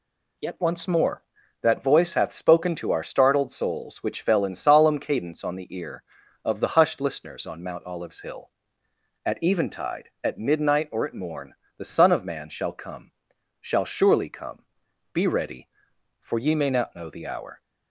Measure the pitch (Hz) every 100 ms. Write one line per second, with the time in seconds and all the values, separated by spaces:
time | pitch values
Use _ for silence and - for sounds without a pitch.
0 | _ _ _ _ 151 - 170 175 - 170
1 | 107 - _ _ _ _ 117 113 135 151
2 | 175 131 101 - - 165 175 165 107 82
3 | 80 - 131 139 131 - 98 82 - -
4 | 107 - - 107 98 92 - 151 156 147
5 | - 139 87 82 92 92 90 92 80 67
6 | _ _ _ _ 113 104 110 - 156 -
7 | 139 - 78 69 90 82 90 87 90 90
8 | 85 - - - - _ _ _ _ _
9 | _ _ 113 110 165 185 127 - 65 55
10 | - _ 117 95 113 147 151 147 156 113
11 | 143 123 90 78 69 _ _ _ 98 -
12 | 185 170 92 80 78 - 90 - 95 73
13 | - _ _ _ _ _ - 107 95 -
14 | 202 139 78 - 62 - _ _ _ _
15 | _ 160 196 104 76 65 - _ _ _
16 | _ _ - 117 135 156 143 131 - 90
17 | 82 85 76 60 50 - _ _ _